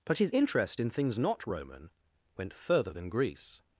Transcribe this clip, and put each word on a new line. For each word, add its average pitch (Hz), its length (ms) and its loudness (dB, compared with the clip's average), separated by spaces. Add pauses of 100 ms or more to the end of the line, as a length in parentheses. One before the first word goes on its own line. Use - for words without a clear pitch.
But 160 120 2
his 196 140 4
interest 185 500 2
in 117 100 0
things 127 280 0
not 190 300 0
Roman 71 420 -8 (480)
went 95 160 -8
further 120 400 0
than 87 180 -8
Greece. 107 520 -4 (180)